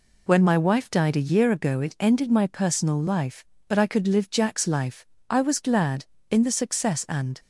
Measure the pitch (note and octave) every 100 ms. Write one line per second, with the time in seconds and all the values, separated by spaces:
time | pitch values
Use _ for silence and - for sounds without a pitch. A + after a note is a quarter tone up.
0 | _ _ - F3+ F3+ E3+ E3 A#3 - F#3
1 | D#3 D3+ C#3 F3+ A#3+ F#3 D3 C3 D3 -
2 | G#3 A#3+ C4 A3+ G3 - F#3+ - D#3+ D3+
3 | D#3+ G3 C3 - - - _ G3+ G#3 A3
4 | F#3+ G3 G3 - A3 - - D3+ C3 -
5 | _ - _ B3+ C4+ C#4+ C4 A#3 D#3 C3+
6 | - - _ A3 B3 - A#3+ - A3+ D#3
7 | - D3+ C3 C3